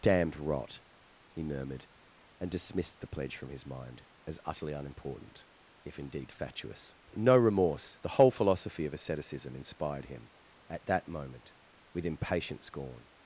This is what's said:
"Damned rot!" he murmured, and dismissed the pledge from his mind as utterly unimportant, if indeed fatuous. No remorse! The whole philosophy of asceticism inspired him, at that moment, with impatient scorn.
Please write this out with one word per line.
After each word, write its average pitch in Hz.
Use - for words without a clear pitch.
"Damned 87
rot!" 73
he 82
murmured, 67
and 90
dismissed 90
the -
pledge 69
from 67
his 67
mind 64
as 78
utterly 76
unimportant, 71
if 73
indeed 69
fatuous. -
No 123
remorse! 98
The -
whole 131
philosophy 98
of 71
asceticism 71
inspired 69
him, 62
at 82
that 92
moment, 69
with 87
impatient 82
scorn. 64